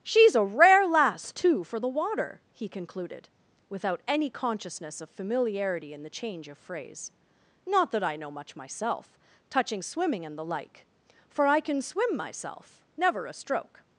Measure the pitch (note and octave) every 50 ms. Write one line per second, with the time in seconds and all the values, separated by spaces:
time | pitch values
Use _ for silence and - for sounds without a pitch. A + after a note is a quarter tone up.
0 | _ - - A4 A4+ A4 - A#3 G3+ G3 G3+ B3 E4 F#4+ F#4+ G4 G4+ F4 E4 D#4
1 | C#4+ A#3 F3+ E3+ - - - - - F4+ D#4 G3+ E3 - - A3 A3+ B3+ B3+ D4
2 | E4 G#4 A4 C4 E3+ - - - _ _ _ _ A3+ G3 - G3+ F3 - - F#3
3 | F3 E3 C#3 B2+ - _ _ _ _ _ _ _ _ _ G3 F#3 - G3 F3 -
4 | _ - C#4+ D4+ D4+ C4+ - - - A#3+ A3 G3+ - E3 - - E3+ D3+ - -
5 | E3 _ _ - F#3+ G3 A#3 C4 B3 A3+ G3+ G3 G3+ F#3+ F3+ E3 D#3 D3 D3 -
6 | D3 D3+ - - A#3+ A3+ F#3+ E3 D3+ D3 C#3+ _ _ - F3+ D#3 B2+ - - -
7 | - - _ _ _ _ _ _ _ _ _ _ _ F#4 G4 F#4+ E4+ - - G#3+
8 | F#3+ E3 D3+ D#3 D#3 D3 D3 C#3+ D3 - - D3+ C3+ C3+ - - G#3 A#3 G3+ -
9 | - _ _ _ _ _ _ _ _ _ - C4 B3+ - A3+ F#3+ E3+ - - D#4+
10 | F4+ F4+ B3+ F3+ E3 D3+ D3+ D3+ D#3+ E3 E3+ D3 - - - - _ _ _ _
11 | _ _ _ _ _ _ _ - C#4+ C#4 D4 D#4 D4+ - C#4+ C#4 B3 - - F#4
12 | A#4+ B4 F4 G#3+ D#3+ A#2+ - - - D3 - - - - _ _ _ _ _ -
13 | F4 F#4 C4 G3+ E3 C3+ D3+ - - - C4 - - _ _ - _ _ _